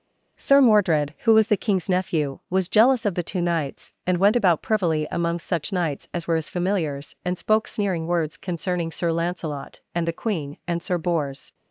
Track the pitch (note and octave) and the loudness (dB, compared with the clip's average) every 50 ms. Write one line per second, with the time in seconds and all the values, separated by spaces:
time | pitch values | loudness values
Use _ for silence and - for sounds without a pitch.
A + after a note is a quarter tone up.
0 | _ _ _ _ _ _ _ _ - - C#4 C#4 C4+ A#3 G#3+ G#3 G3 - D#3+ D3+ | _ _ _ _ _ _ _ _ 0 4 4 6 6 6 4 4 4 2 0 0
1 | D3 C#3+ - _ - A3+ A3 A3 G#3+ - G#3 - - - G3 F#3 - - F3+ F#3 | 0 -4 -8 _ 2 4 4 4 4 2 0 -2 0 0 0 0 0 0 0 0
2 | F#3 - - D#3 D3 C#3 C#3 - _ _ F#3+ F#3+ F3+ - - G#3 A3+ C4 C4+ A#3+ | 0 0 -2 0 0 -2 -4 -10 _ _ -2 -2 -2 2 4 4 4 4 2 0
3 | - G#3 E3+ F3+ E3 - - F3+ F3 F3 E3+ E3 D3 C#3 - - - - _ _ | -2 -2 -2 -2 -6 -4 -2 -2 0 0 0 -2 -2 -4 -8 -12 -20 -20 _ _
4 | _ - F3+ E3+ F#3+ G#3 G#3+ A#3+ G3 F#3 E3 - - - A3 G#3+ F#3+ E3 D#3+ D#3 | _ -2 0 2 2 4 4 4 4 4 2 0 0 -2 0 0 2 0 0 0
5 | D3+ - - E3+ E3+ E3+ E3+ F3 - - F3+ D#3+ - - G3 F3+ F3 D#3 C#3 - | -2 -2 -2 -2 0 0 -2 -4 -2 -2 -4 -2 -2 -2 -2 0 0 -2 -2 -6
6 | - _ - F3 - - E3 D#3+ D#3 - - F3+ F3 F#3 G#3 F#3+ D#3+ D3 C#3 C#3 | -10 _ -8 -6 -2 0 0 0 0 -2 -4 -2 0 0 0 0 0 -2 -4 -6
7 | C#3 - - _ _ F3+ F3+ - - - G#3+ A3 - - - - G3+ G3+ F3+ E3 | -8 -10 -14 _ _ -4 -4 -4 2 2 2 2 2 -4 -4 -2 -2 0 0 -2
8 | D#3+ E3 F3 E3+ D#3+ D3+ - - - - F3 E3 - F#3+ F3+ F3 E3+ E3 - - | -2 0 0 0 0 -2 -6 -8 -6 -6 -4 -4 -2 -2 -2 -2 -2 -4 -4 -2
9 | F3+ E3+ E3 E3 E3+ F3 F3+ - - D#3 D3 C#3 C3+ - - - _ _ _ E3+ | -2 0 0 0 -2 -2 -4 -4 -6 -6 -6 -6 -8 -12 -16 -20 _ _ _ -2
10 | E3 E3 D#3+ - - A3+ G#3 D#3+ C#3+ C#3 C#3+ _ _ - E3+ E3+ - - F3+ E3+ | -2 -2 -4 -2 -2 -2 -2 -2 -4 -6 -10 _ _ -4 -4 -4 -2 -2 -4 -2
11 | D#3 F3 E3+ E3 C#3+ C#3 C3+ - - - _ _ _ _ | 0 0 0 0 -2 -4 -6 -10 -12 -14 _ _ _ _